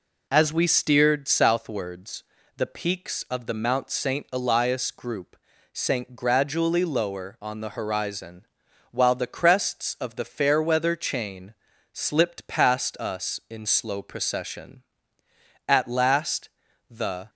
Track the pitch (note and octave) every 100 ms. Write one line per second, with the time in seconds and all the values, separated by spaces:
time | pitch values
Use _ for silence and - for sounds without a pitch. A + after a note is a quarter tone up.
0 | _ _ _ D3 D#3 D#3+ E3+ - - D3
1 | D3+ D3+ C#3 - B2 A2+ - G#2 F2+ F2+
2 | G2 - _ _ _ - C3 - E3+ F3+
3 | - - - B2+ A#2 A2 A#2 C3 - -
4 | C3+ C#3 - B2+ B2 A#2 B2 B2+ - -
5 | B2 G#2+ F2+ _ _ _ _ - - B2+
6 | B2 A#2+ B2 B2+ C#3+ D#3 E3 E3+ F3+ B2+
7 | G#2 G2 F#2 G#2 G#2+ G#2+ G#2+ A2+ G#2+ G#2+
8 | G#2 G2+ F2 F2+ _ _ _ _ _ A#2+
9 | B2 B2+ B2 - E3+ G3 - - - -
10 | B2 A#2+ A2+ - C#3+ D3+ D#3 D#3+ E3 E3+
11 | - C3 G#2 F#2 F#2+ - _ _ _ -
12 | - D3+ F3 - - - C3+ B2+ - -
13 | A2 F#2 - - _ A2 G#2+ - A2 G2+
14 | - A2 - F#2+ F2+ - D#2+ - _ _
15 | _ _ _ _ _ _ - C3+ - B2
16 | B2+ C#3+ D#3 - - _ _ _ _ A2+
17 | G#2+ F2+ G#2+